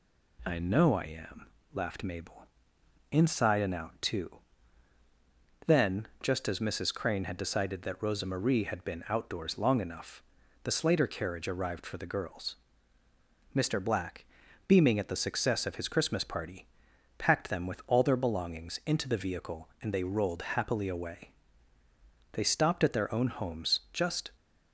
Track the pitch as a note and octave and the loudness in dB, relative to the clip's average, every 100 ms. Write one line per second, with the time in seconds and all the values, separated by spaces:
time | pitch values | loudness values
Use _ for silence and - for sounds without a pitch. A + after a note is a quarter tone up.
0 | _ _ _ - - E2+ F2 A#2 E3 G2 | _ _ _ -10 -6 -4 2 6 6 4
1 | - D#2+ E2 - - _ _ G2 F2 - | -2 -12 -14 -18 -20 _ _ -6 -4 -4
2 | G2 E2+ E2+ - - _ _ _ _ _ | -6 -6 -10 -18 -20 _ _ _ _ _
3 | _ C#3+ D#3+ - A2+ G#2 G2+ F2 D#2+ - | _ 4 4 4 4 4 2 -2 -6 -6
4 | - G#2 E2 - _ _ _ _ _ _ | -2 -2 -4 -12 _ _ _ _ _ _
5 | _ _ _ _ _ _ - D3+ G#2 F#2+ | _ _ _ _ _ _ 4 6 6 0
6 | A2 - - C3 - F#2+ G#2+ - F#2 - | -6 -6 -2 0 0 -2 -2 -2 -4 -2
7 | B2 G2+ F2+ F2+ G2 G#2+ G2 F#2+ F#2+ F#2 | 0 0 -2 -4 -2 -2 -2 -4 -6 -4
8 | G#2+ G2+ F#2 F#2 A2 B2 G2 F2+ G2 E2 | -2 -2 -2 -2 2 2 0 -4 -6 -8
9 | - A2+ - F2 D#2+ - A2 C3 F2 E2 | -4 -4 -2 -8 -8 -2 2 2 -2 -8
10 | - - _ _ _ _ - - D#3+ E3+ | -16 -20 _ _ _ _ -4 0 2 2
11 | B2+ - G2 E2+ F2+ F#2 F2+ E2+ - F2 | 2 0 -4 -4 -6 -4 -4 -4 -10 -10
12 | F2+ G2+ E2+ - - - _ _ _ _ | -4 -4 -4 -8 -12 -12 _ _ _ _
13 | _ _ _ _ _ C#3 B2 G#2 G2 G#2 | _ _ _ _ _ -2 0 0 2 0
14 | F2 - - - - - - F#3+ C#3+ G#2 | -2 -12 -20 -20 -20 -20 6 8 8 4
15 | G2 F#2 - - C3+ A2+ G2+ - - - | 0 -2 -2 0 0 0 -2 -4 -2 0
16 | D3 G2+ - F#2 E2 - - _ _ _ | 0 -2 -4 -6 -6 -12 -20 _ _ _
17 | _ _ - D3+ - F2+ F2+ F2+ - B2 | _ _ 2 2 2 -4 -2 -6 2 4
18 | B2+ B2+ B2+ G2 E2+ D#2+ E2+ - - D3+ | 4 2 2 0 -4 -8 -10 -8 0 0
19 | C3+ A2 F#2+ F2 - D#2+ - _ A2+ G2 | 0 -2 -2 -4 -6 -10 -12 _ -2 -2
20 | F#2 G#2 G2 E2+ - - A#2 A2+ G2 F2 | 0 0 0 -2 -2 -2 0 -2 0 -2
21 | E2+ F2 - _ _ _ _ _ _ _ | -6 -10 -18 _ _ _ _ _ _ _
22 | - _ _ - G#2+ - D#3 F3+ D3 A2+ | -20 _ _ -2 0 2 2 4 2 2
23 | G2+ A2 B2+ - F#2 D#2+ - - - - | 0 0 0 -2 -6 -4 -2 -2 -2 -2
24 | F3 - - _ _ _ _ | -2 -2 -8 _ _ _ _